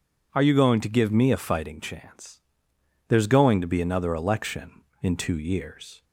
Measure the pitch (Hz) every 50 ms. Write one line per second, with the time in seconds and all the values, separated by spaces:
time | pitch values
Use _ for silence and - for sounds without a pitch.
0 | _ _ _ _ _ _ _ 139 139 147 143 139 135 127 117 110 104 104 107 120
1 | 113 104 107 113 127 135 113 92 - - 92 80 76 76 78 80 - - 80 78
2 | - - - - - - - _ _ _ _ _ _ _ _ _ _ _ _ _
3 | _ _ 117 113 107 104 127 135 139 131 107 95 87 87 90 87 85 87 90 92
4 | 90 87 85 80 82 95 107 107 - - - 76 - 80 _ - _ _ _ _
5 | - 92 87 82 - - 90 78 76 85 95 87 71 71 - - - - - _
6 | _ _